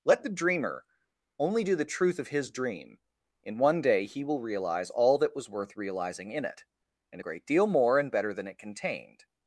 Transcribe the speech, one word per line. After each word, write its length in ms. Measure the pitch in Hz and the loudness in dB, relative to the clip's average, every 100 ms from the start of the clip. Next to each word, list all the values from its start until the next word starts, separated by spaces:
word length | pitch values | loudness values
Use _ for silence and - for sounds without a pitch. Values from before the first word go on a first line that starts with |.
Let 200 | 147 - | 4 4
the 60 | 208 | 2
dreamer 560 | 180 170 180 107 65 _ _ _ _ _ - | -2 0 0 -2 -6 _ _ _ _ _ -4
only 260 | 151 226 | 0 0
do 120 | 196 | 0
the 100 | 180 | 0
truth 340 | 147 - 180 175 | 0 2 2 0
of 100 | 127 | -4
his 220 | 147 123 | -4 -4
dream, 480 | 123 127 87 58 - _ _ _ _ | -4 -4 -6 -14 -20 _ _ _ _
in 140 | - 110 | -12 2
one 240 | 139 170 | 2 4
day 240 | 135 101 | 2 2
he 180 | 101 139 | 0 -6
will 180 | 143 143 | -4 -4
realize 480 | 113 101 90 82 90 | -2 -4 -2 -2 -4
all 280 | - 120 143 | 4 4 6
that 160 | 147 | 2
was 140 | 139 113 | -2 -8
worth 260 | 101 101 | -8 -8
realizing 560 | 107 98 92 90 87 95 | -6 -6 -4 -6 -6 -8
in 140 | 135 | -6
it 200 | 120 - - _ _ _ _ | -6 -10 -20 _ _ _ _
and 80 | 87 | -12
a 60 | |
great 240 | - - - | -10 -10 0
deal 200 | 156 208 | 2 4
more 320 | 160 120 139 | 4 6 4
and 140 | 143 | 2
better 220 | 107 104 | 0 -2
than 120 | 101 98 | -4 -8
it 120 | 92 | -12
contained. 680 | 107 101 185 90 52 55 _ _ | -14 -8 -8 -8 -12 _ _ _